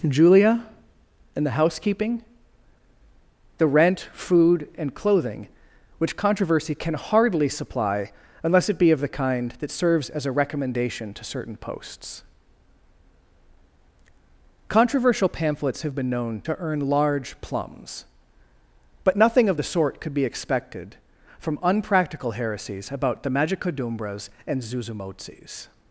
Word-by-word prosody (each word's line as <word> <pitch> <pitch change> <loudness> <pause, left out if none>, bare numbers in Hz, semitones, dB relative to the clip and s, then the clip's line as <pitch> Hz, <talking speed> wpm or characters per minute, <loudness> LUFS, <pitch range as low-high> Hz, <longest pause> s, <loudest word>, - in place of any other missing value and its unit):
Julia? 195 - +7 0.7
And 150 - 0
the 145 - -1
housekeeping? 195 - 0 1.4
the 160 - +6
rent, 165 +5 +4
food, 170 -3 +4
and 150 -5 -6
clothing, 200 -4 0 0.5
which 165 - -1
controversy 170 -7 +1
can 160 +1 -4
hardly 205 -4 +3
supply 100 -5 -3 0.3
unless 180 +4 +3
it 205 - -1
be 175 -2 +7
of 160 -4 +4
the 145 - 0
kind 130 -3 -3
that 150 - -6
serves 165 -7 +1
as 150 -2 -6
a 135 - -1
recommendation 125 -6 -2
to - - -15
certain - - -8
posts. - - -11 2.4
Controversial 240 -2 +4
pamphlets 150 -3 -3
have 150 -2 -4
been 130 -2 -3
known 120 -3 -4
to 160 0 -3
earn 150 -4 -3
large 145 -2 +1
plums; - - -8 1.0
but 190 +1 +3
nothing 230 +1 +6
of 175 -5 +1
the 150 - -1
sort 160 -6 -1
could 155 -3 -8
be 140 -2 +1
expected - - -5 0.4
from 150 -2 -4
unpractical 180 - +1
heresies 105 -1 -6
about 130 -3 -2
the 140 - -3
Magicodumbras 125 - -3 0.2
and 130 - -2
Zuzumotzis. 110 -5 -10
150 Hz, 125 wpm, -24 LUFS, 130-180 Hz, 2.4 s, Julia